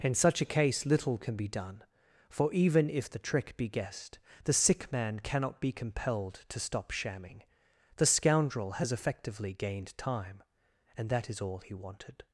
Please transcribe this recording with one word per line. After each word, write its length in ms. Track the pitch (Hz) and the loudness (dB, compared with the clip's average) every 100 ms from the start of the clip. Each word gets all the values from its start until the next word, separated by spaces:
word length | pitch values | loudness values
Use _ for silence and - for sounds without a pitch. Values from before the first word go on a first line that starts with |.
In 140 | 135 | 2
such 260 | 123 175 - | 6 4 4
a 40 | |
case 400 | 151 156 147 - | 0 4 4 2
little 320 | 139 147 - 117 | 2 2 4 -2
can 180 | - | -2
be 120 | 107 101 | -4 -4
done, 360 | 104 92 104 - _ _ _ _ | -4 -8 -12 -20 _ _ _ _
for 220 | - 147 | 0 2
even 360 | 180 180 160 151 | 6 6 6 4
if 200 | 147 - | -2 -4
the 100 | - | -8
trick 360 | - 143 - | 0 0 -2
be 140 | - 113 | -6 -4
guessed, 480 | 113 98 - - - _ - | -4 -6 -10 -16 -20 _ -6
the 80 | - | 0
sick 380 | - - 185 - | 4 4 4 0
man 280 | 127 110 107 | -2 -2 -4
cannot 400 | - 139 135 - | -2 0 0 -2
be 120 | 135 | -4
compelled 720 | - 117 - - 110 95 - - | -2 -6 -4 -2 -2 -4 -10 -12
to 100 | 113 | -8
stop 300 | - 113 - | -4 -6 -4
shamming, 540 | - 113 95 90 104 _ _ _ _ _ - | -6 -6 -8 -12 -16 _ _ _ _ _ 2
the 80 | 151 | 4
scoundrel 680 | - 160 156 147 123 95 | 6 6 6 4 -2 -6
has 220 | 95 123 | -4 -2
effectively 580 | 120 - - - 101 101 | 0 -2 -4 -8 -6 -8
gained 460 | 95 104 98 92 - | -4 -4 -4 -8 -8
time 440 | - 120 92 98 _ _ _ _ _ - | -4 -4 -6 -14 _ _ _ _ _ -8
and 140 | 110 | -2
that 200 | 120 113 | -2 -2
is 120 | 110 | -6
all 160 | 98 92 | -6 -6
he 160 | - | -10
wanted. 500 | 98 95 95 - - - | -12 -10 -12 -18 -18 -20